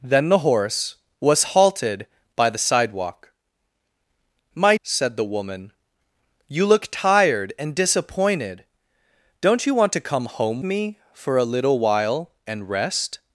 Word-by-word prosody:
Then 135 +4 +2
the 195 +1 +6
horse 110 - 0 0.2
was 150 +1 +5
halted 190 - +3 0.3
by 115 -1 +3
the 110 - -10
sidewalk. 105 -6 -1 1.2
"My," 205 +5 +5
said 120 -3 -2
the 105 - -3
woman, 95 -1 -9 0.7
"you 165 +7 -1
look 215 +1 +4
tired 190 - +3
and 150 +1 -8
disappointed. 185 - 0 0.8
Don't 225 +8 +2
you 280 - +1
want 210 -4 +3
to 170 - -4
come 135 -3 -2
home 115 0 -4
me 210 +2 -5
for 135 -2 -3
a 120 -2 +1
little 130 +1 0
while, 110 +9 -1
and 105 -3 -9
rest?" 100 -1 -3
135 Hz, 135 wpm, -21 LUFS, -, 1.2 s, the